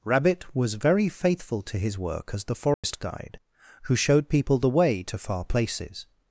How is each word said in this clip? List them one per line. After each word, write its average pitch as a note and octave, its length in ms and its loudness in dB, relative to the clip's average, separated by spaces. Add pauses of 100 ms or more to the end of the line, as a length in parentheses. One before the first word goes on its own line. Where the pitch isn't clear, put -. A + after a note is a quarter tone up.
Rabbit C#3 520 2
was A2+ 300 -2
very F#3+ 240 4
faithful F3 520 -2
to - 160 -6
his G#2 200 -2
work E2 360 -6
as G2+ 120 -6
the A#2+ 100 -4
forest - 440 -2
guide - 400 -10 (440)
who B2+ 120 2
showed C#3+ 340 2
people C#3 280 2
the B2+ 120 2
way C3+ 340 2
to - 140 -6
far F2+ 280 -6
places. - 600 -2 (240)